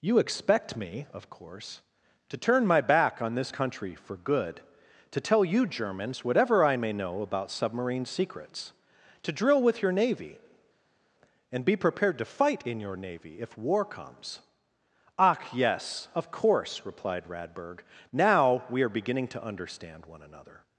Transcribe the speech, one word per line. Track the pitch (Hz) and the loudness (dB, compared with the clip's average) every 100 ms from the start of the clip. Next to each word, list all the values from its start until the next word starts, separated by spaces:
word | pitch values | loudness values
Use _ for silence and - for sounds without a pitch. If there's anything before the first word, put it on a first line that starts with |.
"You | 170 233 | 4 4
expect | 135 - - 220 - | 2 -2 2 2 2
me, | 117 92 107 143 | -8 -8 -8 -10
of | 92 - | -14 -16
course, | - 85 95 - - _ _ _ _ _ | -20 -16 -16 -16 -18 _ _ _ _ _
to | - | -4
turn | - 254 | 2 4
my | 214 160 | 6 4
back | 120 156 143 - | 6 4 4 0
on | 113 | -4
this | 120 131 | -4 -6
country | - 131 - 95 | -4 -4 -4 -10
for | 82 - | -10 -14
good, | 92 90 143 87 - - _ _ _ _ | -8 -2 0 -2 -8 -20 _ _ _ _
to | 143 | -8
tell | - 220 | 2 4
you | 185 214 | 4 2
Germans | 220 - 104 95 110 131 | 0 -2 -6 -4 -6 -4
whatever | 120 143 240 214 | 2 2 4 6
I | 151 131 | 4 4
may | 113 | 0
know | 101 92 92 | -2 -4 -4
about | 104 98 98 | -4 -4 -4
submarine | - 113 120 123 127 | -4 -2 -2 -4 -4
secrets, | 123 - 185 - - - - _ _ _ _ _ | -4 -4 -4 -6 -14 -14 -16 _ _ _ _ _
to | - | -8
drill | 147 247 285 | 0 4 6
with | 240 226 | 4 2
your | 190 | 0
navy, | 185 247 214 76 - - _ _ _ _ _ _ _ _ _ _ | 2 2 0 -6 -16 -20 _ _ _ _ _ _ _ _ _ _
and | 127 | -2
be | 127 202 | 0 4
prepared | 170 - 202 135 | 2 4 0 0
to | 113 | -8
fight | - 285 285 120 | 2 2 2 -4
in | 113 | -4
your | 101 92 | -6 -8
navy | 95 85 82 80 | -10 -12 -14 -12
if | 113 - | -12 -8
war | 117 202 | -2 0
comes?" | 196 - 67 62 - - _ _ _ _ _ _ _ - | -2 -10 -16 -16 -16 -16 _ _ _ _ _ _ _ 4
"Ach, | 185 156 - | 4 4 -4
yes! | 123 120 92 - - - | 2 2 2 -6 -12 -6
of | 170 - | -6 -6
course," | - 226 156 - - 98 | 0 2 2 0 -10 -12
replied | - 101 90 87 | -6 -4 -4 -6
Radberg. | 87 82 85 85 87 _ - - | -10 -10 -12 -12 -14 _ -20 -8
"Now, | 131 202 185 131 123 - | 0 4 6 4 2 0
we | 127 | 0
are | 123 | 0
beginning | 107 104 131 127 | 0 -2 -2 -4
to | - | -6
understand | 113 98 87 - 85 80 80 | -8 -8 -10 -12 -14 -16 -18
one | 80 | -20
another." | 76 76 71 - _ | -20 -20 -20 -20 _